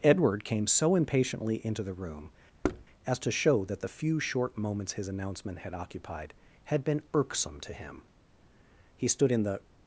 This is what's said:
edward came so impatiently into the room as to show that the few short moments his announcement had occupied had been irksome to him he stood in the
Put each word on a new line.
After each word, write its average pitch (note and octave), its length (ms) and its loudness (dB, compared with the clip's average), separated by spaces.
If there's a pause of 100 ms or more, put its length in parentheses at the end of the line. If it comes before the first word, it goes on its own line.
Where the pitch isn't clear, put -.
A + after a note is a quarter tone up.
edward D3 400 6
came G#2+ 220 0
so D#3+ 300 4
impatiently C3 680 0
into A2 180 -2
the F#2+ 100 -6
room D#2 380 -10 (760)
as B2+ 120 2
to A#2+ 140 -2
show A#2+ 320 4
that F#2+ 160 -6
the F#2+ 80 -4
few D#3 320 -2
short - 360 -2
moments G2+ 360 -4
his F#2+ 160 -6
announcement G2 520 -8
had F2+ 140 -10
occupied E2 600 -10 (300)
had C#3+ 200 -2
been D3+ 180 -2 (120)
irksome D2 480 -2
to - 100 -12
him C#2+ 320 -14 (960)
he B2 100 -2
stood C3 240 2
in A#2 100 2
the G2+ 200 -2 (240)